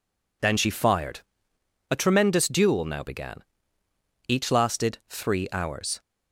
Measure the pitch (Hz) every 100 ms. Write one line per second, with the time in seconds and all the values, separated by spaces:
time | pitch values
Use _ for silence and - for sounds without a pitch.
0 | _ _ _ _ 107 107 107 - 113 92
1 | 69 - _ _ _ _ _ _ _ -
2 | 190 196 208 175 - 135 202 107 80 73
3 | - 71 65 50 _ _ _ _ _ _
4 | _ _ - 127 - 123 117 - 117 -
5 | _ - - 95 92 92 85 69 - -
6 | _ _ _